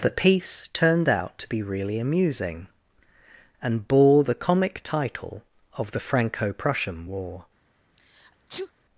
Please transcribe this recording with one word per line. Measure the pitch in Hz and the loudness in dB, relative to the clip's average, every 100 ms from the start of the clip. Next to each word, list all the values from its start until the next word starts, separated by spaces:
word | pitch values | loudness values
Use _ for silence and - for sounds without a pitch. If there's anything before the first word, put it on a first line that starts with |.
The | - | 0
piece | - 190 190 - - - | 2 2 2 0 -8 -8
turned | - 165 170 156 | 0 2 4 2
out | 101 90 - | 0 -2 -12
to | - | -6
be | 113 | -6
really | 101 98 98 107 | -4 -4 -4 -4
amusing, | 123 165 180 127 92 80 92 _ _ _ _ _ _ - _ _ | -2 0 0 -2 -6 -8 -16 _ _ _ _ _ _ -20 _ _
and | 127 113 104 | -4 -4 4
bore | 135 139 143 | 6 8 6
the | 135 120 | 4 -2
comic | - 180 190 - | 2 2 0 -4
title | - 156 131 - - 98 _ _ _ | -6 -4 -4 -6 -12 -14 _ _ _
of | - 107 | -8 -4
"The | 120 | -6
Franco | - 131 113 - 104 | 0 0 0 -2 -4
Prussian | - 147 131 - 82 85 | -2 -2 -2 -6 -8 -8
War." | 95 92 90 - _ _ _ _ _ _ _ - _ _ - 381 _ _ | -8 -8 -12 -18 _ _ _ _ _ _ _ -20 _ _ -12 -12 _ _